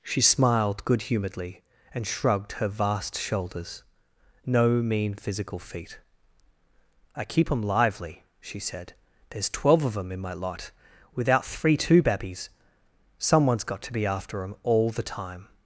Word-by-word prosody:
She 130 - -2
smiled 115 -5 +5
good 120 -4 +2
humouredly 95 -5 -5 0.3
and - - -5
shrugged 100 0 0
her 110 - -2
vast 105 -1 -2
shoulders 90 -2 -5 0.6
no 120 -1 +3
mean 105 -3 -1
physical 100 -2 -6
feat. 85 -1 -13 1.2
"I - - -6
keep 165 -1 +1
'em 130 -6 0
lively," 100 -5 0
she - - -11
said. - - -7 0.4
"There's - - -2
twelve 150 +1 +4
of 120 -5 -2
'em 95 -2 -6
in 95 - -7
my 95 -1 -7
lot, 90 -1 -8 0.4
without 130 +1 +2
three' 155 -2 +2
two 170 +4 +6
babbies. 95 - -3 0.7
Someone's 130 -8 +4
got 100 - -7
to 125 - -9
be 110 -3 -1
after 95 0 -4
'em 95 +2 -10
all 115 -1 +3
the 115 +1 -5
time." 90 -1 -10
105 Hz, 150 wpm, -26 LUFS, 95-120 Hz, 1.2 s, two